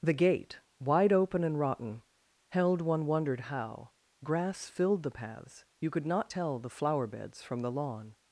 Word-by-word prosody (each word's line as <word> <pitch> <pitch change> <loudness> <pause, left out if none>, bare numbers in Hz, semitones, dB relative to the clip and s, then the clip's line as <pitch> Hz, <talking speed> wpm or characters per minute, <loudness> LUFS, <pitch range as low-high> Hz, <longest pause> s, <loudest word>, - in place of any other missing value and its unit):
The 165 0 +4
gate, 180 +5 +2 0.2
wide 165 +10 +5
open 190 -2 +4
and 155 -2 0
rotten, 120 -6 -2 0.5
held, 180 -1 +3
one 160 -1 +1
wondered 150 -4 +1
how. 125 -4 -7 0.3
Grass 175 +5 -2
filled 185 0 +1
the 140 - -3
paths; 110 +3 -13
you 160 0 -2
could 160 -1 -2
not 185 +6 0
tell 160 -9 -3
the 125 +1 -9
flower 145 -1 0
beds - - -12
from 125 -1 -6
the 120 0 -2
lawn. 110 -6 -6
150 Hz, 175 wpm, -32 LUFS, 125-175 Hz, 0.5 s, wide